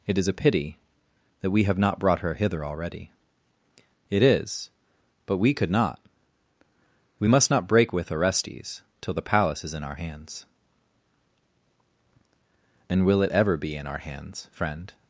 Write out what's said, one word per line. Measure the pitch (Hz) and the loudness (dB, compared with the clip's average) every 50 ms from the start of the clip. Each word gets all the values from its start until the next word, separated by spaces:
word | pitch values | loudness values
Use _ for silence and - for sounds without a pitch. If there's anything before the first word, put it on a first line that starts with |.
| _ | _
'It | - 98 | 0 0
is | 98 90 | 0 0
a | 98 92 | 0 -2
pity | - 143 151 117 80 71 78 - _ _ _ _ _ _ _ _ _ _ _ _ _ | 2 2 2 2 2 -4 -4 -12 _ _ _ _ _ _ _ _ _ _ _ _ _
that | - 95 | -4 0
we | 95 107 104 | 2 2 2
have | 101 92 | 2 2
not | 95 101 98 - - | 2 2 0 0 2
brought | 98 95 87 85 | 2 2 2 2
her | - 85 78 | 0 -6 -2
hither | - 104 101 90 78 73 | -2 -2 -2 -2 -4 -6
already.' | 73 76 78 85 85 - 82 85 - _ _ _ _ _ _ _ _ _ _ _ _ _ - _ _ _ _ _ _ | -8 -8 -8 -8 -8 -10 -12 -16 -18 _ _ _ _ _ _ _ _ _ _ _ _ _ -20 _ _ _ _ _ _
'It | 98 101 120 | 2 4 6
is; | 135 113 - - - - - - - _ _ _ _ _ _ _ _ _ _ _ | 6 4 4 0 -8 -12 -14 -14 -16 _ _ _ _ _ _ _ _ _ _ _
but | - 101 | -4 -2
we | 92 101 131 139 | 2 2 0 2
could | - - 82 | 0 -2 0
not. | 92 113 113 80 - _ _ _ _ _ _ _ _ _ _ _ _ _ _ _ _ _ _ _ _ _ _ _ _ _ | 2 0 0 0 -4 _ _ _ _ _ _ _ _ _ _ _ _ _ _ _ _ _ _ _ _ _ _ _ _ _
We | 107 | 2
must | 107 123 139 - - | 4 4 4 4 2
not | 143 120 92 | 0 0 0
break | 92 107 113 117 - - | 4 4 4 4 4 0
with | 87 82 - | -4 -4 -4
Orestes | 82 78 87 95 92 - - - - 60 - - - - _ _ _ _ | -2 0 0 0 0 -2 -6 -8 -12 -14 -14 -16 -16 -18 _ _ _ _
till | - - 87 | -8 -6 -6
the | 82 | -6
palace | - - - 107 101 80 76 - - | -4 2 2 2 2 2 -2 -4 -10
is | 78 78 | -10 -10
in | 78 73 | -8 -8
our | 71 73 | -10 -8
hands.' | 76 82 82 76 76 78 - - - - _ _ _ _ _ _ _ _ _ _ _ _ _ _ _ _ _ _ _ _ _ _ _ _ _ _ _ _ _ _ _ _ _ _ _ _ _ _ _ _ _ _ _ _ _ _ _ _ _ | -10 -10 -10 -10 -14 -16 -16 -18 -18 -18 _ _ _ _ _ _ _ _ _ _ _ _ _ _ _ _ _ _ _ _ _ _ _ _ _ _ _ _ _ _ _ _ _ _ _ _ _ _ _ _ _ _ _ _ _ _ _ _ _
'And | 92 92 92 | 2 4 4
will | 92 98 98 | 4 4 4
it | 98 - | 2 2
ever | - 98 104 104 87 | 2 2 4 2 2
be | 76 80 78 76 | -2 -2 -6 -6
in | 73 71 | -8 -8
our | 71 71 73 | -8 -8 -8
hands, | - 73 71 71 76 82 95 - - _ | -10 -10 -12 -12 -12 -14 -14 -16 -18 _
friend? | _ - 87 78 76 80 90 101 - _ _ | _ -6 -6 -6 -6 -10 -14 -16 -18 _ _